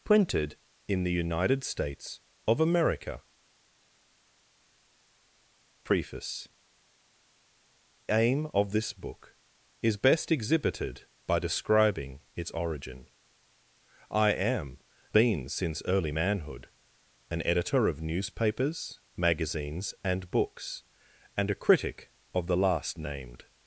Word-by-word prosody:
PRINTED 180 - +3 0.3
IN 95 -2 0
THE 90 - 0
UNITED 90 +10 +1
STATES 70 - -3 0.3
OF 115 +6 +4
AMERICA 165 +1 +2 2.6
PREFACE - - -2 1.6
Aim 125 +8 +3
of 100 0 +3
this 110 +2 0
book - - -13 0.5
is 110 -2 +2
best 135 +9 +4
exhibited 155 +1 0 0.2
by 85 0 +2
describing 85 -6 +2
its 85 -1 -4
origin. 75 -7 -5 1.0
I 105 0 +5
am, 95 - -1 0.3
been 105 - +4
since 80 0 -1
early 90 -5 +1
manhood, 80 -5 -2 0.6
an 85 0 -3
editor 90 +8 +3
of 80 -3 -2
newspapers, 105 - -2 0.2
magazines 80 0 0
and 90 -1 -1
books, - - -2 0.5
and 100 0 +1
a 100 - +1
critic - - +2 0.2
of 90 -2 +1
the 90 0 +2
last 95 -2 +1
named. 70 -5 -8
90 Hz, 100 wpm, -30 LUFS, 80-110 Hz, 2.6 s, I